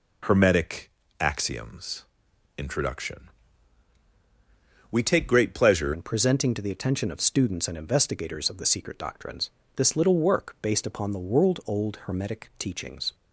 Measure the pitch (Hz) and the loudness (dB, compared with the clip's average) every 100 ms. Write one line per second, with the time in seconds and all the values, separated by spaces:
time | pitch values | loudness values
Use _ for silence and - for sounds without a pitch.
0 | _ _ - 98 95 87 82 - - _ | _ _ 2 6 8 6 0 -12 -16 _
1 | _ _ 76 71 - 58 57 62 - - | _ _ -4 -2 -8 -8 -12 -14 -14 -14
2 | _ _ _ _ _ - 69 - 69 65 | _ _ _ _ _ -12 -8 -4 -4 -4
3 | - - - _ _ _ _ _ _ _ | -10 -12 -18 _ _ _ _ _ _ _
4 | _ _ _ _ _ _ _ _ _ 120 | _ _ _ _ _ _ _ _ _ 0
5 | 117 170 - 120 117 - 117 90 71 78 | 4 2 6 4 4 6 6 6 0 -4
6 | - 110 127 135 131 110 101 95 127 135 | -4 0 2 2 0 -2 -4 -4 -2 -2
7 | 107 73 - 135 123 90 - 82 78 143 | -2 -4 0 2 2 0 -4 -8 -2 0
8 | - 90 82 78 - 92 - 95 - - | 0 -4 -6 -4 -6 -4 -2 -2 -6 -8
9 | - - - - - _ _ - 135 151 | -10 -8 -12 -10 -12 _ _ 0 0 2
10 | 180 175 165 196 - - 107 107 - - | 2 4 2 0 -2 -6 -2 -2 -4 -6
11 | 101 101 90 123 190 175 - 104 107 101 | -4 -4 0 2 2 0 -4 -2 -2 -6
12 | - 92 98 110 - _ - 90 64 67 | -6 -4 -4 -8 -12 _ -8 -8 -12 -10
13 | - _ _ | -10 _ _